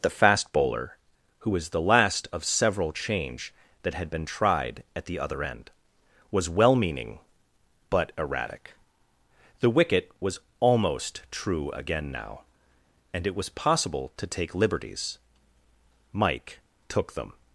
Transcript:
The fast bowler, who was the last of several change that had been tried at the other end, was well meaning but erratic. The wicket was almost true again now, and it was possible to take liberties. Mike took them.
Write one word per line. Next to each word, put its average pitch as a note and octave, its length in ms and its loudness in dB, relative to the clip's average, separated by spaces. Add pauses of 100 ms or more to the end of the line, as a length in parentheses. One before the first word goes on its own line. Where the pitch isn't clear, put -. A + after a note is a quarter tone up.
The F2 80 2
fast - 420 4
bowler, B1+ 460 0 (420)
who A2 120 -2
was F2+ 200 -2
the E2 120 -2
last G#2 500 4
of E2+ 140 -8
several G2 480 0
change D#2 600 -6 (300)
that E2+ 120 -2
had E2+ 140 -6
been D#2+ 160 -4
tried D#2 580 0 (120)
at - 120 -8
the F2 120 -6
other C#2 240 -4
end, B1 300 -8 (580)
was F#2 200 2
well A2+ 260 6
meaning C2+ 440 -2 (720)
but F2 280 2
erratic. C2+ 560 -6 (840)
The A#2+ 100 4
wicket A#2+ 400 4 (100)
was F#2+ 200 -4 (200)
almost G#2+ 600 2 (100)
true D2+ 400 -2
again D2 400 -4
now, G#1+ 300 -10 (680)
and F2+ 140 -4
it F#2+ 100 -2
was F#2+ 140 -4
possible D#2 680 -2
to F#2 100 -6
take - 260 -6
liberties. - 640 -2 (920)
Mike F2+ 480 -2 (300)
took - 240 -2
them. A#1+ 200 -8 (220)